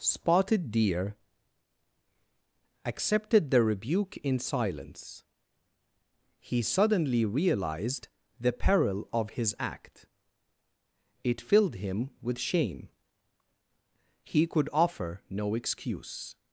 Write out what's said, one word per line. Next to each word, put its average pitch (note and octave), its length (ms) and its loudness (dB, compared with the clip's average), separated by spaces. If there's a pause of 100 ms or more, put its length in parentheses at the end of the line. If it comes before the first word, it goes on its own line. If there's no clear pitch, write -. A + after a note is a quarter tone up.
Spotted F3+ 680 2
Deer G2+ 440 2 (1700)
accepted G#3 640 0
the B2+ 100 6
rebuke A2+ 640 0
in C3 160 0
silence. F#2 840 -4 (1160)
He A#2+ 240 -2
suddenly D#3+ 640 2
realized G#2+ 840 -2 (320)
the A#2+ 140 0
peril B2 600 2
of A2+ 180 -2
his A2+ 280 -2
act. - 480 -8 (1160)
It A#2+ 160 0
filled G3+ 340 2
him G2 360 -4 (120)
with B2 160 -4
shame. G2 480 -2 (1400)
He E3 240 2
could D3 240 0
offer G2+ 580 -2
no G#2 260 -2
excuse. - 840 -8 (160)